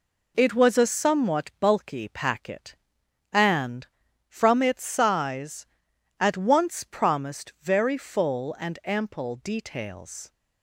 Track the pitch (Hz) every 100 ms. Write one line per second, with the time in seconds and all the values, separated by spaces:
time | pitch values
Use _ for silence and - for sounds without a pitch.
0 | _ _ _ - 254 233 247 247 240 -
1 | 202 302 226 151 - _ 196 214 - 135
2 | 107 - 135 113 - 95 - _ _ _
3 | _ _ _ 208 208 165 127 120 - _
4 | _ _ _ - 226 240 254 254 - -
5 | 226 180 139 131 147 - - _ _ _
6 | _ _ 202 190 196 302 349 - - -
7 | 196 147 139 143 - _ - 190 240 277
8 | - - 160 123 135 - 170 160 - 208
9 | 214 - 123 120 196 220 - 131 104 90
10 | 87 - - _ _ _